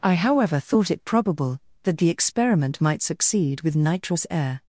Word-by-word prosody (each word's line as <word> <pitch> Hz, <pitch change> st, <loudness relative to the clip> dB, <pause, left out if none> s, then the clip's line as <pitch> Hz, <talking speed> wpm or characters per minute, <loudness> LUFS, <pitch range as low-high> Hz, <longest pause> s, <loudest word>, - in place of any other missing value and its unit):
I 190 Hz, -2 st, +4 dB
however 215 Hz, -, +2 dB
thought 205 Hz, -, +1 dB
it 165 Hz, -, -4 dB
probable, 160 Hz, -, -1 dB, 0.2 s
that 180 Hz, -5 st, -1 dB
the 170 Hz, -, +4 dB
experiment 170 Hz, -, +1 dB
might 155 Hz, -1 st, +1 dB
succeed 155 Hz, -9 st, +1 dB
with 160 Hz, -1 st, -2 dB
nitrous 165 Hz, +2 st, 0 dB
air. 135 Hz, -5 st, -3 dB
170 Hz, 165 wpm, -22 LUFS, 150-195 Hz, 0.2 s, I